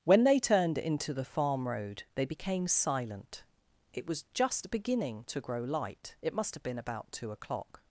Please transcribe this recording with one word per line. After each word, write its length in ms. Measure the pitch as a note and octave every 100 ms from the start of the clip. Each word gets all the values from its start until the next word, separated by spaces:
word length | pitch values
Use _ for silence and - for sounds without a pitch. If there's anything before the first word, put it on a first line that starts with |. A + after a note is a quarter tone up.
When 200 | - G3+
they 160 | B3+ C#4
turned 400 | - G3+ F3 D#3
into 340 | - D3+ -
the 100 | C3
farm 440 | C3 - C#3+ C3+ B2+
road 360 | A2+ G#2 G2+ -
they 100 | -
became 420 | C3+ D#3 F#3+ F#3 F3+
silent. 760 | - D#3 C3+ A#2 G2+ - - - _ _ _ _
It 140 | - D#3+
was 180 | D#3 -
just 380 | - B3+ - -
beginning 540 | A3+ A3+ B3 C#3+ G#2+ A#2+
to 140 | C#3+
grow 220 | - A#2+
light; 520 | A#2+ D3+ G#2 - - -
it 100 | D#3+
must 220 | - -
have 80 | -
been 160 | C3 A#2+
about 320 | A#2 A2 -
two 180 | - A2+
o'clock. 500 | G#2 - A#2+ - - _